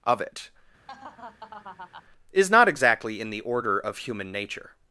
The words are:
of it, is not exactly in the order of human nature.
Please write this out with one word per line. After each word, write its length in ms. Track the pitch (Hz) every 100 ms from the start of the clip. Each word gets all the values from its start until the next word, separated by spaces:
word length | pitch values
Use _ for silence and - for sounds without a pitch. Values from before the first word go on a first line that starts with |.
of 180 | - 117
it, 300 | 87 - - _ _ _ - 269 277 - 240 - 208 208 202 185 180 156 - - -
is 180 | 185 190
not 180 | 220 226
exactly 520 | 139 127 113 113 107
in 100 | 110
the 120 | 107
order 360 | 113 120 117 98
of 200 | 104 101
human 340 | - 107 95
nature. 400 | 101 101 - - _ _